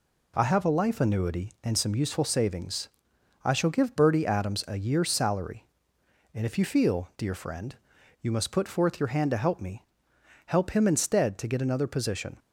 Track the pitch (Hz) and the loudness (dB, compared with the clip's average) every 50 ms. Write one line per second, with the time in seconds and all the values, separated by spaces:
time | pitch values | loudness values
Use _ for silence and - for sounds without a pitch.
0 | _ _ _ _ _ _ - 117 123 123 185 202 185 170 151 160 202 233 220 - | _ _ _ _ _ _ -2 -2 2 2 2 2 2 2 0 2 0 0 0 0
1 | 139 107 101 98 92 87 78 87 92 110 - _ - 117 113 - - 104 104 120 | 0 2 2 0 0 -2 -2 -4 -6 -8 -12 _ -4 -2 -2 0 0 -2 0 0
2 | 147 - - - 151 - - 135 113 104 90 87 90 98 107 - - - _ _ | -2 -2 0 -2 -2 0 0 0 0 0 -2 -4 -8 -8 -8 -8 -8 -10 _ _
3 | _ _ _ _ _ _ _ _ _ 127 135 - - 165 160 262 269 240 - - | _ _ _ _ _ _ _ _ _ 0 0 2 0 0 2 2 0 0 4 6
4 | 151 156 156 156 156 - 104 104 98 104 101 - - - 104 101 98 117 135 165 | 6 6 6 4 2 2 0 0 0 -2 -4 -4 -6 -6 -6 -4 -2 0 0 0
5 | 175 - - - 127 104 104 98 87 - - 110 _ _ _ _ _ _ _ _ | 0 0 0 0 2 0 0 -2 -4 -8 -10 -14 _ _ _ _ _ _ _ _
6 | _ _ _ _ _ _ - 113 110 113 - - 196 - - 285 254 156 98 87 | _ _ _ _ _ _ -6 -4 -4 -2 0 0 -2 2 2 4 4 4 2 0
7 | 90 - _ - 113 98 92 - - 80 80 85 98 131 - _ _ _ _ _ | -4 -8 _ -6 -4 -4 -4 -4 -6 -10 -8 -8 -10 -10 -12 _ _ _ _ _
8 | - - _ _ - 120 113 113 - - - 185 196 - - 175 175 170 - - | -20 -20 _ _ -4 -2 0 0 -2 0 0 -2 -2 0 0 0 0 0 0 -2
9 | 143 120 123 147 151 143 127 104 113 170 180 - 95 92 98 120 _ _ _ _ | -4 -2 0 0 0 0 0 2 0 0 -2 -2 -6 -10 -10 -10 _ _ _ _
10 | _ _ _ _ _ _ - - _ - - 175 185 - - 214 214 202 156 - | _ _ _ _ _ _ -20 -20 _ 0 2 2 2 2 2 2 4 4 4 2
11 | - - - 208 151 110 98 - - 113 127 123 131 131 127 131 143 135 - 139 | 0 0 2 2 2 2 0 -4 -6 -4 -2 -2 0 0 0 0 -2 -2 -2 -2
12 | 117 113 98 - - - - - _ _ | -2 -2 -4 -4 -6 -10 -12 -16 _ _